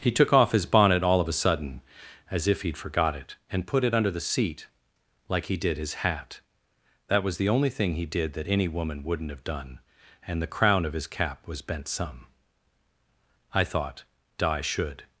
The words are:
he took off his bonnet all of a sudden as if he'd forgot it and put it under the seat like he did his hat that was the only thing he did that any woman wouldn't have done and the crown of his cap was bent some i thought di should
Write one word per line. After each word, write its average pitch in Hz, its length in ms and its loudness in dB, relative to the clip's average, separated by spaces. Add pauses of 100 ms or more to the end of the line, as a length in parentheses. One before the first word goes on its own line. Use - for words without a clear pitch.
he 123 100 4
took 143 220 4
off 127 180 6
his 98 140 2
bonnet 98 380 6
all 92 180 4
of 85 80 0
a 82 40 -2
sudden 73 480 -2 (480)
as 87 180 -2
if 101 160 0
he'd 82 120 -4
forgot 80 400 0
it - 220 -14 (120)
and 92 160 -2
put 131 200 0
it 113 80 0
under 107 180 2
the 85 80 -4
seat 87 480 -4 (640)
like 90 160 0
he 95 100 -2
did 82 220 -2
his 76 180 -6
hat - 460 -4 (720)
that 101 120 2
was 95 120 -2
the 98 140 0
only 135 200 2
thing 92 260 -2
he 85 100 -4
did 80 260 -4
that 78 160 -8
any 98 220 2
woman 78 340 -4
wouldn't 78 280 -4
have 67 120 -12
done 69 360 -8 (460)
and 82 160 -2
the 80 60 -2
crown 101 380 2
of 76 80 -4
his 78 140 -4
cap - 380 -4
was 78 160 -10
bent 76 280 -8
some 69 380 -8 (1300)
i 95 120 4
thought 73 400 -6 (320)
di 78 240 0
should 73 420 -4 (160)